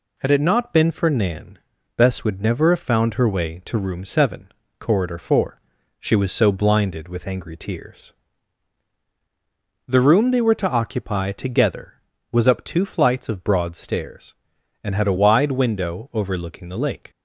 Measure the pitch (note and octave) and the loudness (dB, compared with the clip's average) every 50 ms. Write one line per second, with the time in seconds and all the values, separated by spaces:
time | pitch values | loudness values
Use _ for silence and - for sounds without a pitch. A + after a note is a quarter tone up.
0 | _ _ _ _ - C3+ C#3+ C#3 D3 E3 G3 A#3 - - - D#3+ D#3+ E3 D#3+ - | _ _ _ _ 0 0 0 2 2 0 0 0 -2 0 2 2 2 2 0 0
1 | - D#3+ D3 A#2+ G2+ F2 D#2+ C#2+ - F2+ G2+ - _ _ _ _ _ _ _ - | -2 0 0 0 0 -2 -4 -6 -12 -16 -20 -20 _ _ _ _ _ _ _ 2
2 | A#2 B2+ A#2 - - A2 F#2+ F#2+ G2+ A2 A#2 B2+ D#3 E3 F3 E3 - - A#2+ A2+ | 2 2 2 0 -4 -4 -4 0 0 0 0 2 2 2 2 0 0 -2 0 2
3 | A2+ A2+ G#2 B2 B2+ A2+ G2 F#2 E2+ D#2+ E2 F2+ _ - - A2 G2 F#2+ F2+ F2 | 2 0 0 0 0 0 2 0 -2 -4 -6 -10 _ -4 -4 -2 -2 -2 -4 -6
4 | F#2+ - - D#3 C#3+ A2+ G2 G2 - - _ _ _ _ _ _ - - G#2+ G2 | -8 -4 0 0 0 0 -2 -10 -16 -20 _ _ _ _ _ _ -2 -2 0 0
5 | F#2 D#2 E2+ E2 - - D3 B2 - - - _ _ _ _ _ _ _ _ _ | 0 -4 -6 -10 -2 0 0 0 0 -2 -8 _ _ _ _ _ _ _ _ _
6 | - - A2+ G2+ G2 F#2 - - A2+ G#2 G2 F#2+ G#2 G#2 G#2+ G#2+ G#2 G2 E2+ E2 | -2 0 2 2 2 0 0 2 2 2 2 2 2 2 2 2 0 -2 -4 -8
7 | D#2 F2 F2+ F2+ - G2+ F#2+ F#2 - F2 D#2+ - - G#2+ F#2 - - - - - | -10 -8 -10 -8 -6 -6 -6 -6 -8 -10 -14 -10 -8 -8 -8 -8 -10 -16 -20 -20
8 | - - _ _ _ _ _ _ _ _ _ _ _ _ _ _ _ _ _ _ | -20 -20 _ _ _ _ _ _ _ _ _ _ _ _ _ _ _ _ _ _
9 | _ _ _ _ _ _ _ _ _ _ _ _ _ _ _ _ _ - B2 B2+ | _ _ _ _ _ _ _ _ _ _ _ _ _ _ _ _ _ 0 2 4
10 | B2+ C#3 E3 G3 A#3 B3+ B3+ B3 A#3 A3 A3 - F#3+ F3+ C3 A#2+ A#2 - - A#2 | 6 6 6 6 4 2 2 2 2 2 2 2 0 0 0 0 -2 -2 -6 -8
11 | - - G#2+ G2 F#2+ G2 G2+ - - B2+ A#2 B2+ A#2 F#2+ - - - - _ _ | -4 -2 -2 -2 -2 -2 -4 -6 -6 -2 2 2 2 2 0 -6 -16 -16 _ _
12 | _ _ _ _ _ _ - A#2 A2+ B2+ B2 - _ - - E3 G3 - - - | _ _ _ _ _ _ -2 2 4 4 2 2 _ -4 -2 -2 -2 -2 0 0
13 | D3 B2 B2+ B2 - - G#2+ F#2 _ - G2 F2+ F2 F2 E2+ - - - A2 F2+ | 2 2 0 -2 -6 -8 -8 -4 _ 0 0 0 0 -4 -8 -12 -8 -6 -4 -4
14 | D#2+ C#2 - - - - _ _ _ _ _ _ _ _ _ _ - G#2 F#2+ G2+ | -4 -8 -14 -20 -20 -20 _ _ _ _ _ _ _ _ _ _ -6 -4 -2 0
15 | G#2 G2+ F#2+ F#2 G2+ G#2 A2 B2 C#3+ C#3+ C3+ B2+ C3 A#2+ A2 F#2 F2+ E2+ E2+ G2 | 0 0 2 4 4 4 6 4 2 0 0 0 0 0 0 -2 -4 -6 -6 -8
16 | A#2 - - A2 G2+ F#2+ F#2+ F2 E2+ E2 - - F2+ F2 F2+ G#2 C#3 C#3+ F2 - | -12 -6 -6 -6 -4 -2 -4 -4 -4 -8 -10 -12 -12 -10 -6 -4 -4 -4 -6 -8
17 | _ - _ _ | _ -20 _ _